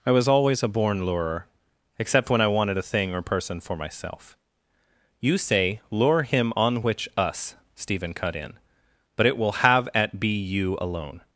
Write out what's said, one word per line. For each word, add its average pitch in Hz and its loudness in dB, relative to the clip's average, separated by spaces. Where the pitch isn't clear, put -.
I 127 2
was 123 4
always 139 4
a 123 0
born 104 0
lurer 85 -2
except 127 2
when 117 4
I 107 4
wanted 104 2
a 95 -2
thing 95 -2
or 90 -4
person 90 -4
for 90 -8
myself." - -12
"You 151 0
say, 98 0
lure 139 2
him 117 0
on 117 2
which 113 -2
'us'" - -4
Stephen 87 -6
cut 85 -6
in. 76 -12
"But 110 4
it 131 2
will 107 0
have 127 4
at 107 0
be 107 0
you 95 -2
alone. 85 -6